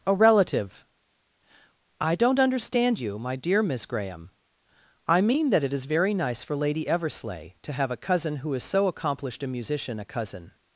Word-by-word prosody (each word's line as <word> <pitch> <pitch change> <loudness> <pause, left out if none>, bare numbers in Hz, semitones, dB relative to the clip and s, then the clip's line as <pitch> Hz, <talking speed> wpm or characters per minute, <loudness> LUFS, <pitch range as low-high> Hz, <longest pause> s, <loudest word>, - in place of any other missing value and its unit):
"A 195 - +5
relative! 200 - +4 1.2
I 160 +1 +2
don't 250 +7 +3
understand 245 -2 +2
you, 105 -2 -5
my 125 +3 -4
dear 180 +10 +2
Miss 135 - -2
Graham." 95 -6 -7 0.8
"I 170 +2 +5
mean 270 +7 +3
that 160 - +4
it 135 0 -1
is 135 -2 -3
very 170 +8 +2
nice 125 - -2
for 150 - -4
Lady 150 +2 -1
Eversleigh 110 - -3
to 145 - -7
have 135 -1 -1
a 125 - -3
cousin 165 -5 -1
who 145 +2 -4
is 125 - -3
so 195 0 +2
accomplished 140 -7 -4
a - - -3
musician." 125 -1 -4
"A 105 - -9
cousin?" 100 -8 -8
150 Hz, 180 wpm, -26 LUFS, 120-195 Hz, 1.2 s, A